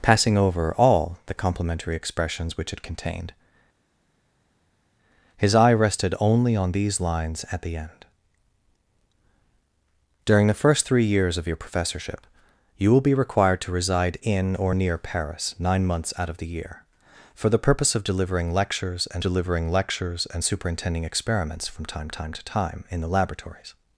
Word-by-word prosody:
Passing 110 Hz, -1 st, +6 dB
over 90 Hz, -5 st, +2 dB
all 120 Hz, -8 st, +5 dB
the -, -, -7 dB
complimentary 85 Hz, -2 st, -3 dB
expressions 80 Hz, 0 st, -4 dB
which -, -, -6 dB
it -, -, -11 dB
contained, -, -, -9 dB, 2.0 s
his 105 Hz, +1 st, +3 dB
eye 115 Hz, +2 st, +8 dB
rested 105 Hz, -4 st, +2 dB
only 115 Hz, +2 st, +4 dB
on 95 Hz, -3 st, 0 dB
these 100 Hz, +1 st, 0 dB
lines 80 Hz, -2 st, -3 dB
at 90 Hz, -, -6 dB
the 85 Hz, -2 st, -7 dB
end: 80 Hz, 0 st, -13 dB, 2.2 s
"During 105 Hz, -1 st, +6 dB
the 105 Hz, -, +1 dB
first 150 Hz, 0 st, +5 dB
three 125 Hz, -4 st, +3 dB
years 95 Hz, -4 st, +1 dB
of 85 Hz, -, -5 dB
your 85 Hz, -1 st, -3 dB
professorship, 85 Hz, +1 st, -5 dB, 0.5 s
you 100 Hz, +1 st, +3 dB
will 130 Hz, +3 st, +7 dB
be 140 Hz, 0 st, +4 dB
required 100 Hz, -8 st, +3 dB
to 90 Hz, -, -6 dB
reside 90 Hz, -1 st, 0 dB
in 95 Hz, -3 st, 0 dB
or 95 Hz, -1 st, 0 dB
near 95 Hz, -2 st, 0 dB
Paris 85 Hz, -2 st, -5 dB
nine 95 Hz, +2 st, +1 dB
months 85 Hz, -3 st, -2 dB
out 90 Hz, -2 st, -4 dB
of 85 Hz, -, -9 dB
the 80 Hz, -, -9 dB
year, 85 Hz, -1 st, -11 dB, 0.5 s
for 110 Hz, -, 0 dB
the 115 Hz, +3 st, +1 dB
purpose 140 Hz, 0 st, +5 dB
of 110 Hz, -3 st, -3 dB
delivering 90 Hz, -3 st, -1 dB
lectures 90 Hz, -2 st, -1 dB
and 85 Hz, -1 st, -7 dB
delivering 90 Hz, -3 st, -1 dB
lectures 90 Hz, -2 st, -1 dB
and 85 Hz, -3 st, -5 dB
superintending 85 Hz, -3 st, -2 dB
experiments 80 Hz, -2 st, -2 dB
from -, -, -9 dB
time 75 Hz, 0 st, -9 dB
time 80 Hz, 0 st, -9 dB
to -, -, -12 dB
time -, -, -4 dB
in 85 Hz, -2 st, -5 dB
the 80 Hz, -, -6 dB
laboratories." 95 Hz, 0 st, -3 dB
90 Hz, 160 wpm, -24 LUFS, 85-105 Hz, 2.2 s, eye